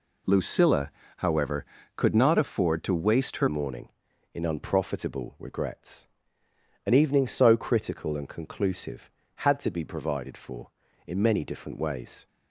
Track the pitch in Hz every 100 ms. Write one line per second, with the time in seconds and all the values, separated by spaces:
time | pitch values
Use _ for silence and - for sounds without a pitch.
0 | _ _ - 98 - - 170 82 71 _
1 | - - 90 78 67 73 - - _ -
2 | 110 107 135 165 143 - 87 82 - 87
3 | 92 120 131 - 139 76 71 62 - _
4 | _ _ _ 85 85 78 - 95 92 98
5 | 80 65 58 - 65 - 69 - - -
6 | - _ _ _ _ _ _ _ - 127
7 | 151 139 127 - 123 113 - 113 - -
8 | 78 76 73 - 78 - 98 92 - -
9 | - _ _ - 143 143 110 85 78 82
10 | 73 71 64 - - 60 - _ _ _
11 | - 95 110 101 71 73 76 57 76 67
12 | 60 - - _ _